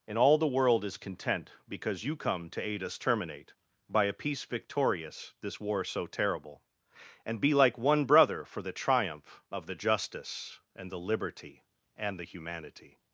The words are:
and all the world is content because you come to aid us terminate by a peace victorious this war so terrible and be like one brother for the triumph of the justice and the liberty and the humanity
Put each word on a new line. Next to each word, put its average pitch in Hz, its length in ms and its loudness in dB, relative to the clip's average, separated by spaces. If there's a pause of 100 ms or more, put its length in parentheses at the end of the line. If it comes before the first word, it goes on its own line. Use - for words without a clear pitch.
and 107 100 -4
all 139 200 8
the 147 180 2
world 123 280 4
is 101 140 -4
content 92 540 -4 (160)
because 98 360 -4
you 147 120 -2
come 90 360 -4
to 110 100 -6
aid 104 220 -4
us 90 140 -6
terminate 85 560 -2 (360)
by 104 160 4
a 101 80 -2
peace - 320 -6
victorious 110 960 -2
this 101 180 -6
war 104 240 0
so 92 220 -4
terrible 82 560 -4 (640)
and 110 140 -4
be 139 140 2
like 135 220 6
one 143 300 2
brother 113 380 6
for - 180 -10
the 90 100 -6
triumph 95 720 -2 (100)
of 92 140 -6
the 90 100 -8
justice - 840 -4 (160)
and 92 140 -10
the 90 100 -6
liberty 92 640 -4 (340)
and 101 200 -4
the 87 60 -8
humanity 80 760 -12 (140)